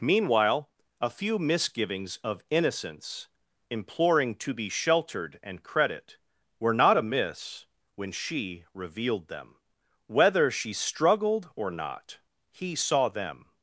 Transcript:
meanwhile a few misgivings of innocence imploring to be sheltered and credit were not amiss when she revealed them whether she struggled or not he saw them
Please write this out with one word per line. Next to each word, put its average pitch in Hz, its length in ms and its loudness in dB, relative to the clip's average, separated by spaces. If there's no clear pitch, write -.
meanwhile 135 680 2
a 120 100 0
few 208 300 -2
misgivings 107 840 -2
of 107 260 -4
innocence 127 760 -4
imploring 131 640 2
to - 180 -6
be 110 140 -6
sheltered 117 760 0
and 92 220 -12
credit - 540 -2
were 113 160 0
not 165 240 6
amiss 113 680 -4
when 98 160 -6
she 90 600 -8
revealed 95 560 -4
them 69 280 -14
whether 156 440 4
she - 220 -6
struggled 208 840 0
or 101 160 -4
not 76 460 -10
he 180 240 -10
saw 135 360 0
them 90 340 -8